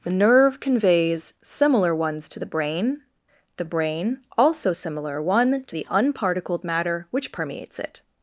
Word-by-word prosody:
The 175 - -4
nerve 250 +8 +5
conveys 175 -10 +2
similar 235 - +2
ones 155 -1 -3
to - - -6
the - - -5
brain; 170 - -2 0.6
the 175 - -4
brain, 165 +9 -2 0.2
also, 285 - +4
similar 150 -4 -5
one 245 - +2
to 165 - -8
the 160 -2 -6
unparticled 185 -6 0
matter 170 0 -2
which 265 +1 -4
permeates - - -7
it. - - -9
180 Hz, 145 wpm, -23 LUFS, 165-250 Hz, 0.6 s, nerve